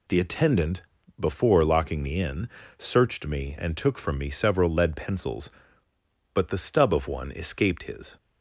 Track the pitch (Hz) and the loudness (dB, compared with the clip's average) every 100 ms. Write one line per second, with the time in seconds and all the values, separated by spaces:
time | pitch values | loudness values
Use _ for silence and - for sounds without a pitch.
0 | - 90 90 - 160 107 78 90 _ _ | 0 0 0 2 2 4 0 -4 _ _
1 | _ - - - 120 90 78 80 78 78 | _ -4 -2 2 4 6 6 2 0 -4
2 | 69 90 82 71 - - - _ - 123 | -4 -2 -4 -4 -8 -12 -20 _ 0 2
3 | 127 - 73 73 69 73 82 80 139 131 | 2 -2 -4 -4 -6 -6 -4 -2 -2 -2
4 | - 69 71 - 107 92 87 80 85 78 | -6 -4 -4 0 2 2 2 2 0 0
5 | - 95 - 53 - - _ _ _ _ | -6 -4 -4 -6 -10 -14 _ _ _ _
6 | _ _ _ - 90 98 - 156 131 78 | _ _ _ -2 0 0 0 4 4 2
7 | 76 67 67 - 85 - 101 85 - - | -2 -6 -8 -4 -4 0 0 0 -8 -12
8 | - - _ _ | -14 -16 _ _